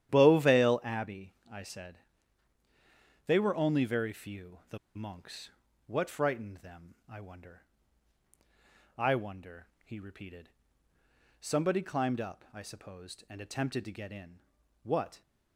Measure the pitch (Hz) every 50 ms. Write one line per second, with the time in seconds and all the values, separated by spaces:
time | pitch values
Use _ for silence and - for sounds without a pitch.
0 | _ _ 139 139 139 151 160 160 143 139 127 123 123 120 120 120 - 117 113 110
1 | 110 107 101 95 98 98 _ _ _ 117 110 101 95 - - 98 90 90 87 87
2 | _ _ _ _ _ _ _ _ _ _ _ _ _ _ _ _ _ _ _ _
3 | _ _ _ _ _ - 160 190 214 208 170 156 156 156 151 143 131 107 117 117
4 | 113 110 101 - - 104 101 98 90 90 90 90 _ _ - 107 _ _ _ 104
5 | 107 104 92 90 - - - - - - _ _ _ _ _ _ _ - 107 147
6 | 180 175 - - 147 143 131 113 110 101 98 92 - 90 85 85 85 87 - _
7 | _ - 113 104 104 90 90 87 87 87 85 90 _ _ _ _ _ _ _ _
8 | _ _ _ _ _ _ _ _ _ _ _ _ _ _ _ _ _ _ _ -
9 | 117 131 139 123 104 101 95 92 87 90 85 85 - _ _ _ _ _ 117 104
10 | 95 98 98 - 104 92 85 85 80 - _ _ _ _ _ _ _ _ _ _
11 | _ _ _ _ _ _ _ _ - - - 151 160 185 180 196 190 - - 139
12 | 131 127 123 113 110 98 87 _ - - - 104 101 - - 107 - 104 95 90
13 | 90 90 - - - _ 104 101 104 - - 135 135 135 - 123 101 110 95 -
14 | 104 98 104 101 92 85 87 90 _ _ _ _ _ _ _ _ _ 110 151 165
15 | 98 - - - _ _ _ _ _ _ _